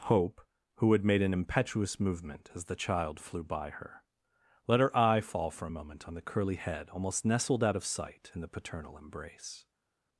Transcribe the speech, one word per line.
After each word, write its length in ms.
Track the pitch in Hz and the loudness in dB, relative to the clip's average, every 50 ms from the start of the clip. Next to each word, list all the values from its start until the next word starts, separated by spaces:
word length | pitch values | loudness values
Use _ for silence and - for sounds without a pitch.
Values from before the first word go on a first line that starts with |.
| - | 4
Hope, 360 | - 120 98 87 90 - - - _ _ _ _ _ _ | 4 4 4 4 2 -4 -10 -20 _ _ _ _ _ _
who 140 | - 110 110 110 | 2 6 6 6
had 120 | 104 98 | 6 6
made 160 | 104 101 98 | 4 4 4
an 100 | 98 95 | 4 4
impetuous 680 | 92 90 90 - - 135 123 - - 110 101 95 - - | 2 0 -2 2 2 0 0 2 0 -2 -2 -2 -2 0
movement 500 | 101 95 90 82 85 76 69 - - - - | 0 0 0 -2 -6 -10 -12 -12 -14 -14 -12
as 100 | 87 87 | -12 -8
the 100 | - - | -8 -6
child 440 | - - - 95 87 82 78 73 - | -4 -2 0 0 0 0 -2 -6 -10
flew 240 | - - - 87 80 | -14 -8 -8 -8 -4
by 260 | 80 82 76 76 73 | -4 -4 -4 -4 -6
her, 340 | - - - - - - _ _ _ _ _ _ _ _ _ _ _ _ _ | -10 -12 -14 -14 -16 -20 _ _ _ _ _ _ _ _ _ _ _ _ _
let 140 | - 117 123 | 2 4 4
her 160 | 131 135 - | 4 4 6
eye 240 | 123 117 113 110 110 | 6 6 6 6 4
fall 300 | 107 - - 87 - - | 2 -2 -4 -4 -4 -4
for 160 | - - 90 | -4 -6 -8
a 100 | 82 82 | -8 -8
moment 320 | 78 73 76 82 - - | -8 -10 -12 -14 -14 -12
on 60 | 82 85 | -10 -10
the 80 | 85 | -10
curly 340 | - - - 113 101 98 95 | -10 -4 -2 0 0 0 -2
head 340 | 85 - - 80 73 - - | -2 -4 -4 -4 -6 -8 -8
almost 360 | - 90 95 95 - - - | -6 -4 -4 -2 -2 0 2
nestled 400 | 110 113 120 - - 135 117 117 | 2 2 2 2 0 2 4 4
out 100 | 107 98 | 2 2
of 80 | 95 - | 0 -2
sight 480 | - - - 80 76 - _ - - - | -4 -6 -6 -6 -8 -10 _ -20 -12 -10
in 60 | 92 | -10
the 80 | 80 | -10
paternal 500 | 80 - 104 - - - 82 76 73 78 | -8 -10 -10 -10 -8 -10 -8 -10 -10 -14
embrace. 680 | 78 76 76 - 78 76 73 - - - - - - - _ _ _ _ _ _ _ _ _ _ | -16 -16 -12 -12 -12 -12 -12 -14 -16 -16 -16 -16 -16 -20 _ _ _ _ _ _ _ _ _ _